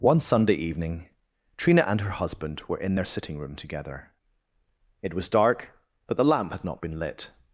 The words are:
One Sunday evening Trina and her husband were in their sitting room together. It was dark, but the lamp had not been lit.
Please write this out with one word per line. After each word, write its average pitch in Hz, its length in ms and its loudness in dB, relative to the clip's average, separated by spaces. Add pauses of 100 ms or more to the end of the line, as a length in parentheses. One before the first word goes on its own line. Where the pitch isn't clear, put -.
One 151 180 6
Sunday 110 360 4
evening 82 540 -4 (480)
Trina 170 280 4
and 104 160 0
her 101 80 -4
husband 78 580 -6
were 87 120 -4
in 95 160 -2
their 95 100 0
sitting 82 380 -2
room 71 160 -10
together. 71 560 -10 (880)
It 85 140 -6
was 90 120 -2
dark, 113 480 2 (340)
but 110 80 -2
the 135 80 2
lamp 131 260 2
had 95 140 -10
not 82 160 -6
been 80 180 -8
lit. - 320 -6 (220)